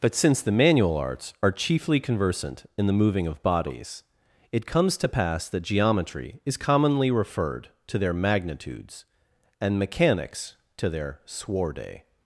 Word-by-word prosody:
But 115 - +2
since 140 -6 +4
the 105 - -1
manual 115 - +5
arts 65 -3 -6
are 100 - +5
chiefly 150 - +1
conversant 95 - -2
in 100 - 0
the 100 +1 +2
moving 100 -5 +2
of 80 -1 -8
bodies, 85 -9 -2 0.5
it 115 -1 -2
comes 175 +2 +2
to - - 0
pass 85 0 -2
that 95 - -4
geometry 95 - -1
is 135 -1 -3
commonly 140 -2 +3
referred 105 - -2 0.2
to - - -3
their 95 -3 0
magnitudes, 90 -9 -3 0.6
and 100 0 0
mechanics 100 - 0 0.2
to - - -1
their 75 -3 -7
sworde. 90 -7 -6
100 Hz, 145 wpm, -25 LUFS, 85-125 Hz, 0.6 s, manual